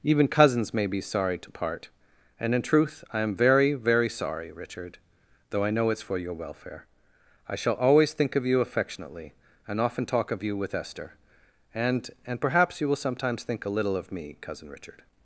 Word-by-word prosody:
Even 150 Hz, -1 st, +5 dB
cousins 130 Hz, -7 st, +5 dB
may 105 Hz, -2 st, 0 dB
be 100 Hz, 0 st, -3 dB
sorry 95 Hz, -2 st, -2 dB
to -, -, -18 dB
part; -, -, -6 dB, 0.5 s
and 115 Hz, +1 st, 0 dB
in 125 Hz, -, +1 dB
truth 155 Hz, 0 st, +2 dB
I 110 Hz, -, -1 dB
am 110 Hz, -2 st, -1 dB
very, 135 Hz, +5 st, +6 dB
very 120 Hz, -2 st, +2 dB
sorry, -, -, -6 dB
Richard, 90 Hz, -1 st, -12 dB, 0.5 s
though 100 Hz, -, 0 dB
I 105 Hz, -, +1 dB
know 115 Hz, +1 st, +1 dB
it's 110 Hz, -, -4 dB
for 95 Hz, -, -4 dB
your 90 Hz, 0 st, -6 dB
welfare. 85 Hz, -1 st, -12 dB, 0.6 s
I -, -, -5 dB
shall -, -, 0 dB
always 145 Hz, +5 st, +5 dB
think 150 Hz, -3 st, -1 dB
of 140 Hz, -3 st, +1 dB
you 130 Hz, 0 st, +3 dB
affectionately, 120 Hz, -, -6 dB, 0.3 s
and 105 Hz, +1 st, -5 dB
often 120 Hz, +1 st, -1 dB
talk 120 Hz, -4 st, -1 dB
of 110 Hz, -5 st, -4 dB
you 105 Hz, -1 st, -3 dB
with 100 Hz, -1 st, -5 dB
Esther, -, -, -8 dB, 0.6 s
and 125 Hz, +1 st, -1 dB, 0.2 s
and 125 Hz, -1 st, -6 dB
perhaps 175 Hz, -1 st, +3 dB
you 150 Hz, -, +1 dB
will 145 Hz, -, +2 dB
sometimes 130 Hz, -4 st, -4 dB
think 120 Hz, -3 st, -6 dB
a 100 Hz, 0 st, -4 dB
little 100 Hz, -3 st, 0 dB
of 90 Hz, -, -7 dB
me, -, -, -10 dB
cousin -, -, -12 dB
Richard. -, -, -17 dB
120 Hz, 195 wpm, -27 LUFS, 105-135 Hz, 0.6 s, very